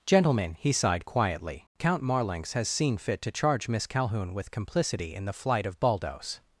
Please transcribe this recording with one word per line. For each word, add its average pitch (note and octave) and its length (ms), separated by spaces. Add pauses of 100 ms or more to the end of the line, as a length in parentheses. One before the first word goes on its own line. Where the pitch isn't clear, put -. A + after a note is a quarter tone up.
"Gentlemen," B2 540
he C#3+ 120
sighed F2+ 340
quietly, E2+ 640 (100)
"Count E3+ 240
Marlanx A#2 500
has A#2+ 140
seen C#3 300
fit G2+ 240
to A#2 100
charge D3 380
Miss A2+ 180
Calhoun G#2+ 460
with G2 180
complicity G2 640
in G2 100
the G2 80
flight A#2 320
of F#2 140
Baldos. F2 640 (180)